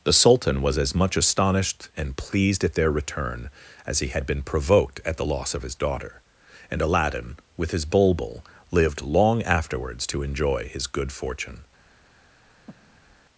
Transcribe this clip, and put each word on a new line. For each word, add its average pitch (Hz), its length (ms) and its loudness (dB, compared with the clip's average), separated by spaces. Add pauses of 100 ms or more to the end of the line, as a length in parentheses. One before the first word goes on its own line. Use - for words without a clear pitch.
The 73 100 2
Sultan 76 500 6
was 69 160 2
as 69 160 -2
much 92 200 2
astonished 95 800 0
and 71 220 -6
pleased 98 460 0
at 78 100 0
their 80 160 2
return, 65 600 -4 (340)
as - 140 -4
he 69 80 -2
had 67 180 -4
been 71 160 -2
provoked 76 640 2
at 80 120 -4
the - 80 -4
loss 69 300 -2
of 67 80 -6
his 65 140 -10
daughter; 69 460 -6 (500)
and - 80 -4
Aladdin, 73 560 0 (220)
with 85 140 -2
his 85 120 -2
Bulbul, 78 600 2 (260)
lived 78 300 2
long 101 400 4
afterwards 64 680 -6
to 71 140 -4
enjoy 69 480 -2
his 67 180 -8
good 67 240 -6
fortune. 64 540 -10 (1700)